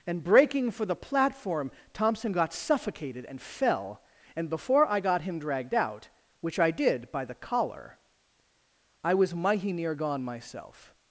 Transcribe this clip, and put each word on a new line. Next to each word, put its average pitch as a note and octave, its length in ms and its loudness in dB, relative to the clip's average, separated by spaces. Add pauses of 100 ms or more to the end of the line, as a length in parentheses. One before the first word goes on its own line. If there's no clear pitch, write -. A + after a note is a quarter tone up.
And E3+ 160 -4
breaking B3 480 6
for A3 140 -4
the F3 100 -2
platform, G#3 760 -2 (220)
Thompson A3 380 0
got F3 220 0
suffocated C3+ 720 -2
and C3+ 160 -12
fell; G#2+ 600 -2 (340)
and E3 140 -4
before C4 380 2
I G#3 120 0
got F3+ 220 0
him E3+ 160 -6
dragged C#3 380 -4
out, A2 340 -2 (300)
which E3 180 -4
I E3 140 4
did D#3+ 400 0
by C3+ 120 -4
the B2 120 -10
collar, B2+ 640 -4 (1040)
I E3+ 100 2
was F#3+ 220 4
mighty F#3+ 380 0
near E3 200 -2
gone C#3+ 300 -2
myself. - 720 -12 (160)